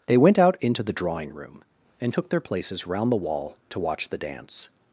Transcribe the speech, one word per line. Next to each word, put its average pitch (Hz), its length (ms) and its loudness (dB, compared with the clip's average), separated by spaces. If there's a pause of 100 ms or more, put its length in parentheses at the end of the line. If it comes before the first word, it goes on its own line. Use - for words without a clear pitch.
They 123 100 6
went 180 220 8
out 180 220 6
into 120 220 0
the 101 100 -4
drawing 80 400 -4
room, 71 300 -18 (360)
and 120 140 -2
took - 180 -4
their 170 120 0
places 92 460 -6
round 101 240 -2
the 117 60 2
wall 78 400 -6 (120)
to - 100 -8
watch 80 300 -4
the - 80 -8
dance. 71 520 -10 (240)